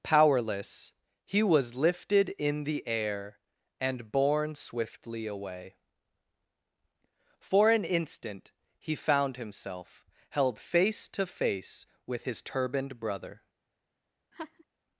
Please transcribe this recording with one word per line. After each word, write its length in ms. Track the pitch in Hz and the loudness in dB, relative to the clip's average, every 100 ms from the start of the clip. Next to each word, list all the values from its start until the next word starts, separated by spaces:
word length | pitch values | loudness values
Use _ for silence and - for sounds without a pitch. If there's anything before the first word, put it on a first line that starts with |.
Powerless, 880 | - 156 156 135 110 101 - - - _ _ _ | 4 6 8 6 0 -4 -2 -4 -6 _ _ _
he 180 | _ 202 | _ 2
was 320 | 214 151 120 | 6 4 4
lifted 540 | 123 160 175 - 202 185 - | 2 2 2 2 2 2 0
in 260 | 147 147 | -2 0
the 240 | 143 147 - | -2 -4 -2
air 520 | 113 107 101 101 _ _ _ _ _ | -2 -2 -4 -8 _ _ _ _ _
and 320 | 131 127 110 | -4 -4 -2
borne 440 | 139 139 151 151 | 0 2 2 -2
swiftly 720 | 147 - 120 113 - 117 113 110 | -4 -4 -4 -4 -6 -10 -6 -6
away. 480 | 101 98 90 92 _ _ _ _ _ _ _ _ _ _ _ _ _ _ _ _ _ | -6 -6 -8 -12 _ _ _ _ _ _ _ _ _ _ _ _ _ _ _ _ _
For 300 | - 190 214 | 2 4 6
an 140 | 226 | 4
instant 680 | 175 175 160 - 113 98 - _ _ _ | 2 -2 0 -4 -6 -10 -14 _ _ _
he 160 | - | -6
found 420 | 156 - 143 139 123 | -4 2 2 2 -4
himself 680 | 110 - 101 90 92 - _ _ _ | -10 -8 -8 -10 -12 -20 _ _ _
held 280 | 147 131 113 | 0 0 0
face 480 | - 170 208 214 - | 0 2 2 0 -4
to 160 | - | -4
face 600 | - - 127 98 92 - - _ | -6 -2 -2 -2 -4 -8 -8 _
with 180 | - 123 | -8 -6
his 180 | - 113 | -4 -6
turbaned 580 | - 135 127 135 135 120 | -4 -4 -2 -2 -4 -6
brother. 440 | 113 98 95 - _ _ _ _ _ _ _ _ _ - 302 _ _ _ _ | -4 -4 -8 -14 _ _ _ _ _ _ _ _ _ -14 -14 _ _ _ _